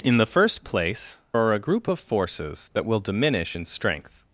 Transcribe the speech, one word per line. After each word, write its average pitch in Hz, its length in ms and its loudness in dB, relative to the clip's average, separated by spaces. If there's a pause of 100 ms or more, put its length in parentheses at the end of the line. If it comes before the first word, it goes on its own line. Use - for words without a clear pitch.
In 123 140 6
the 117 80 6
first - 380 2
place, 92 560 -4 (160)
are 113 180 4
a 104 60 0
group 175 280 -2
of 180 120 -2
forces 87 760 -4
that 90 120 0
will 110 140 2
diminish 104 560 -2
in 85 120 -8
strength. - 560 -6 (120)